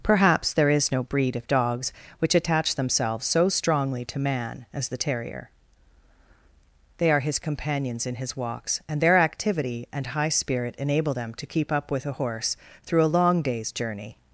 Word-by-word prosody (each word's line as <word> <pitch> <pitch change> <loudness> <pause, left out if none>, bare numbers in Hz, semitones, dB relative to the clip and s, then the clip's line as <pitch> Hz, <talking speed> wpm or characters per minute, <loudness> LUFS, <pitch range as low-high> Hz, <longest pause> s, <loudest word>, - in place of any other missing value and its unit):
Perhaps 195 -6 +5
there 150 -3 +4
is 145 -1 +3
no 130 -1 0
breed 130 0 -1
of 120 -1 -6
dogs 125 -2 +1 0.3
which 160 0 +2
attach 160 -2 +2
themselves 115 -4 0
so 170 +3 +4
strongly 140 -8 0
to 120 - -7
man 130 -3 -3
as 140 -3 -3
the 125 - -7
terrier. 115 - -4 1.5
They 165 -1 +3
are 145 - +5
his 145 0 -1
companions 140 -5 -3
in 125 -1 -5
his 125 0 -6
walks, 120 -2 -3
and 150 -1 -4
their 175 +3 +7
activity 150 - 0
and 140 -2 -6
high 150 +3 -1
spirit 125 -5 0
enable 145 +1 0
them 120 -3 -6
to - - -9
keep 155 -2 -2
up 145 0 -2
with 135 0 -2
a 140 - -4
horse 120 -4 -2 0.3
through 165 -1 +4
a 160 +2 +2
long 175 -1 +4
day's 120 -4 -3
journey. 110 -3 -6
140 Hz, 180 wpm, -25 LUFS, 120-155 Hz, 1.5 s, their